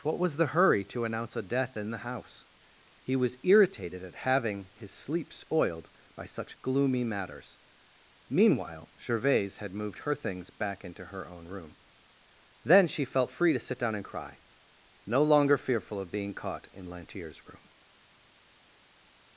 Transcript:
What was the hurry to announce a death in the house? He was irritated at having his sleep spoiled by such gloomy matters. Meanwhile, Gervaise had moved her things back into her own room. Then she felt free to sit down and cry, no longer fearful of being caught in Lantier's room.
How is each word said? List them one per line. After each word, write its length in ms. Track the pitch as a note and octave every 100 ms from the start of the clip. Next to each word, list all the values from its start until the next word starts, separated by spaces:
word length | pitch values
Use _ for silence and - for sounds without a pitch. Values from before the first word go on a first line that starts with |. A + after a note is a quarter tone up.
What 160 | D3 D#3+
was 180 | F3+ C#3+
the 100 | D3+
hurry 360 | D#3 F#3 A2
to 200 | G2 B2
announce 300 | A2+ A2+ A#2
a 80 | A#2+
death 340 | F#2+ A#2+ C3 A2
in 140 | G#2
the 80 | A#2
house? 460 | A#2 B2 - - - - - - - -
He 120 | -
was 220 | C3 B2 -
irritated 600 | F3+ G#3 F#3+ - F2+ F2+
at 240 | F2+ - C3
having 420 | C3+ A2+ G2+ F#2
his 180 | - G#2
sleep 400 | - - E3 -
spoiled 600 | - - D#3+ A2 E2 - - -
by 100 | -
such 360 | F#2 - A2 -
gloomy 400 | C3 C3+ C#3 B2+
matters. 560 | A#2+ G2+ F2+ C#2+ - - - - - - - - -
Meanwhile, 640 | C#3 A3 B2 E2 E2 - -
Gervaise 580 | - A#2 B2+ B2 G2+ -
had 180 | G#2
moved 240 | G2+ G#2+ -
her 160 | D3
things 340 | D3 A2 F#2 F2
back 340 | - G#2 G2
into 220 | F#2 F2
her 220 | F2 F#2+ D#2
own 200 | F2 E2
room. 280 | G2 D#2+ - - - - - - - - -
Then 240 | A#2 F#3+ F3
she 180 | -
felt 260 | C3+ C3+ B2
free 220 | - F3
to 60 | C3
sit 200 | - B2+
down 160 | A#2
and 100 | G#2+
cry, 340 | F#2+ F2+ C#2+ - - - - - - -
no 180 | - B2
longer 340 | D3+ D3 C#3 C#3
fearful 420 | - A#2 - G2+
of 120 | F2+
being 220 | G#2 G2+
caught 340 | G2 G2+ D#2 -
in 140 | G2 F2+
Lantier's 600 | F2 E2+ G2+ E2 D2 -
room. 240 | - - - - - - - - - - - - - - - - - -